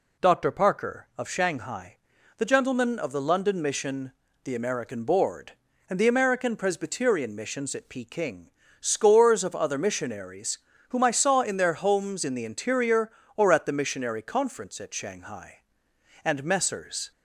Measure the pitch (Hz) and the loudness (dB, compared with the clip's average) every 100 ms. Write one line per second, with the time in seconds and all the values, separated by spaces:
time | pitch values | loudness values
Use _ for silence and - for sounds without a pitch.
0 | _ _ 185 175 147 143 202 - 104 - | _ _ 4 4 0 2 2 2 -8 -10
1 | - - 120 - 180 139 104 104 92 _ | -14 -10 -6 0 0 -2 -8 -10 -12 _
2 | _ _ _ _ 208 269 262 254 240 240 | _ _ _ _ 2 2 2 0 0 -2
3 | 143 139 139 185 196 190 147 135 143 135 | -4 -4 0 2 2 0 -2 -4 -6 -6
4 | 131 _ _ _ - 120 120 123 113 117 | -8 _ _ _ -8 -4 -2 -4 -6 -6
5 | 113 185 131 82 - - _ _ _ 185 | 0 2 2 -2 -16 -20 _ _ _ 2
6 | 226 247 262 247 254 214 190 170 160 - | 2 4 2 0 -2 -2 -4 -4 -8 -2
7 | 247 185 120 104 110 - 139 117 _ - | 0 0 -2 -8 -10 -8 -8 -10 _ -14
8 | 117 - 156 90 85 _ _ _ - - | -10 -8 -8 -8 -20 _ _ _ -4 4
9 | 214 214 233 214 180 - 151 139 196 - | 6 8 8 4 0 -2 -2 0 -2 -2
10 | 135 104 92 95 113 - _ _ _ 247 | -6 -8 -12 -10 -8 -10 _ _ _ 2
11 | 247 - 285 262 226 190 180 156 190 202 | 2 4 4 4 2 2 2 2 2 2
12 | 196 190 143 127 113 110 240 262 233 226 | 0 -4 -4 -4 -6 -6 -2 0 2 0
13 | 220 _ _ - 202 151 - 143 139 143 | 0 _ _ 2 6 6 4 -2 -4 -4
14 | 120 110 - 247 277 - 98 - 98 - | -4 -6 -2 -2 -2 -6 -14 -14 -12 -10
15 | 104 92 92 101 82 - _ _ _ _ | -10 -12 -14 -16 -16 -20 _ _ _ _
16 | _ _ 160 143 143 190 - 98 78 - | _ _ -4 -2 0 0 0 -4 -10 -10
17 | - _ | -12 _